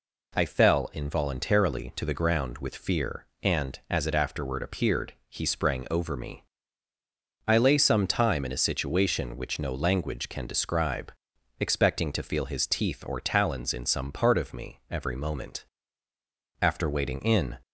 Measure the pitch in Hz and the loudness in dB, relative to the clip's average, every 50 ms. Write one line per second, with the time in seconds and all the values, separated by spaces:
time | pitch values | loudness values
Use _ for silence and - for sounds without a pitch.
0 | _ _ _ _ _ _ - 90 87 - - - 113 104 82 71 64 - - 76 | _ _ _ _ _ _ -2 -2 -2 -2 4 6 6 6 6 6 2 -2 -4 -4
1 | 73 73 - 80 73 71 65 64 - - 107 104 98 80 64 60 57 62 - - | -4 0 0 0 0 0 -2 -4 0 2 4 4 4 2 0 -2 -6 -8 -8 -4
2 | - 76 71 - 82 82 85 76 67 62 60 65 67 65 - - - - 90 80 | -4 -4 -2 0 0 2 2 0 -2 -4 -6 -6 -8 -8 -8 -6 -2 -2 0 0
3 | 65 52 - - - _ _ _ - 101 87 78 69 67 - - _ _ - 80 | 0 -2 -4 -10 -14 _ _ _ 0 0 2 2 0 -4 -6 -12 _ _ -2 -2
4 | 73 78 76 76 73 - - - 71 67 65 65 58 - - - 120 113 85 62 | 0 0 2 0 0 0 -2 -6 -4 -4 -4 -4 -6 -8 -4 -2 0 2 2 0
5 | 58 - - _ _ _ - - 80 - - - - 78 67 64 62 - 82 85 | -2 -6 -12 _ _ _ -8 -4 -4 -4 -2 0 0 0 0 -2 -4 -2 -2 -2
6 | 85 78 73 62 57 53 - - _ _ _ _ _ _ _ _ _ _ _ _ | 0 -2 -4 -6 -6 -8 -10 -14 _ _ _ _ _ _ _ _ _ _ _ _
7 | _ _ _ _ _ _ _ _ _ - 110 113 120 135 147 139 - - 123 104 | _ _ _ _ _ _ _ _ _ 4 4 6 6 6 4 4 4 4 4 4
8 | 98 87 - - 117 113 87 73 69 64 65 - - - 78 - - 69 78 92 | 2 2 2 2 2 2 2 0 0 -2 -2 -2 -2 -2 -2 -2 -2 0 2 2
9 | 98 95 - - 69 60 57 58 64 - - - 76 67 65 65 78 87 95 92 | 2 2 2 -2 -4 -4 -4 -6 -6 -6 -4 -4 -2 -2 -2 0 2 2 2 2
10 | - 69 60 60 - - - 69 62 58 - - - - 82 82 80 73 62 - | 0 -2 -6 -6 -8 -8 -6 -8 -6 -4 -4 -4 -4 -2 0 0 0 0 -2 -4
11 | - - - _ _ _ _ _ _ _ _ _ 104 - - - 107 92 - - | -8 -12 -18 _ _ _ _ _ _ _ _ _ -4 -4 2 2 2 2 2 0
12 | 87 76 - - 71 - 80 76 69 69 71 65 - - - - 110 92 - - | -4 -2 -2 -6 -6 -2 -2 -2 -2 -2 -4 -6 -2 -4 -2 -2 -2 -2 -4 -4
13 | - - 67 64 - - - 104 104 85 69 64 64 65 - 62 65 - - 69 | -6 -6 -6 -6 -4 0 2 2 2 2 -2 -4 -4 -4 -6 -4 -2 -2 -2 -2
14 | 65 69 69 - 120 120 117 90 69 - - 60 57 - - _ _ _ - 76 | -2 -4 -2 2 4 4 4 4 0 -2 -8 -10 -10 -12 -14 _ _ _ -8 -4
15 | - 67 60 65 73 78 76 67 - - - - - _ _ _ _ _ _ _ | -4 -4 -4 -2 -2 -2 -2 -4 -6 -8 -12 -14 -16 _ _ _ _ _ _ _
16 | _ _ _ _ _ _ _ _ _ _ _ _ 90 82 - - 82 76 71 73 | _ _ _ _ _ _ _ _ _ _ _ _ 0 0 2 0 -2 0 0 0
17 | 69 - 64 67 - 113 113 98 73 62 60 - _ _ | -2 -2 -4 -2 0 2 4 4 2 0 -4 -10 _ _